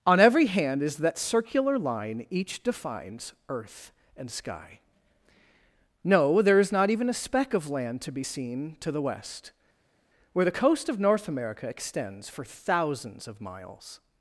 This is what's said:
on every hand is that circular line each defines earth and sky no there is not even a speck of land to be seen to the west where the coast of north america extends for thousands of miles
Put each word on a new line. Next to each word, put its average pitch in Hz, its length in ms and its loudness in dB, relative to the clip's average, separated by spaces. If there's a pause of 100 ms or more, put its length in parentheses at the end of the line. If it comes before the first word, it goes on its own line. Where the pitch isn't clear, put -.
on 180 140 6
every 240 280 8
hand 147 340 0
is 147 160 -2
that 156 220 0
circular 269 580 0
line 113 520 -4
each - 340 -4
defines 113 720 -6 (160)
earth 113 420 -10 (260)
and 127 140 -10
sky - 480 -12 (1200)
no 170 380 6
there 196 180 6
is 202 120 2
not 196 180 4
even 226 180 0
a 247 60 -2
speck 262 400 -2
of 156 160 -2
land 127 320 -4
to 156 100 -10
be 135 120 -6
seen 135 580 -8
to 165 140 -6
the 147 100 -2
west 107 480 -8 (840)
where 180 120 2
the 175 80 2
coast 294 380 2
of 240 100 -4
north 202 280 2
america 123 400 -6
extends 101 640 -8
for 139 160 -12
thousands 143 840 -4
of 104 140 -14
miles 95 600 -14 (200)